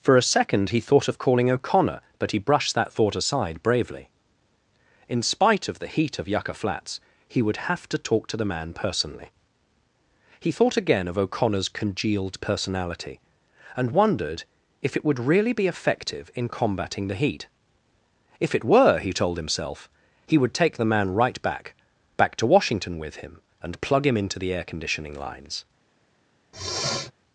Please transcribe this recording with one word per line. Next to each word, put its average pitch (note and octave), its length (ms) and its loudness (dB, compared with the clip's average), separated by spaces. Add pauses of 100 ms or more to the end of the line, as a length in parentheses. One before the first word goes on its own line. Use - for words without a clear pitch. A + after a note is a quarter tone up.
For C3+ 160 8
a B2 60 6
second G#2 480 2
he A#2 100 0
thought - 260 4
of B2+ 120 -4
calling B2 320 2
O'Connor, B2+ 500 0 (160)
but G#2 140 -2
he G#2+ 80 0
brushed C#3+ 360 0
that A2 160 0
thought G2+ 240 0
aside F#2 460 -2
bravely. A2+ 480 -2 (1000)
In B2 140 0
spite G3+ 460 2
of F#2+ 120 -6
the E2+ 80 -8
heat - 300 0
of F2+ 100 -6
Yucca G2 280 -2
Flats, - 440 -6 (280)
he - 140 0
would G#2 160 2
have - 320 -4
to - 80 -2
talk - 300 0
to - 100 -6
the A2 80 -2
man E2 280 -6
personally. - 600 -6 (1080)
He - 120 -2
thought A#3+ 280 2
again B2+ 300 0
of F2 100 -2
O'Connor's G2 500 0
congealed G2+ 720 -2
personality, F2+ 800 -4 (560)
and B2 200 -2
wondered A#2+ 500 0 (380)
if - 160 -2
it - 80 -2
would C#3 140 2
really G3 340 2
be G3 140 2
effective - 680 -2
in A#2+ 160 -2
combating G2 580 -2
the G2 80 -4
heat. G#2 320 -2 (880)
If - 160 -2
it - 120 0
were, E3 320 6
he F#2 160 -2
told F2 240 0
himself, D#2 500 -6 (380)
he D#3 120 4
would B2+ 140 2
take - 240 0
the A2+ 100 0
man G#2 280 2
right A#2 280 0
back - 320 -6 (440)
back - 180 2
to A2 100 0
Washington A#2 520 2
with D#2 180 -10
him, D#2+ 240 -16 (220)
and E2+ 200 -10
plug C3+ 240 0
him B2+ 100 4
into G2 240 -2
the F#2 140 -4
air F2 100 -4
conditioning D#2 500 -8
lines. C#2 520 -12 (1700)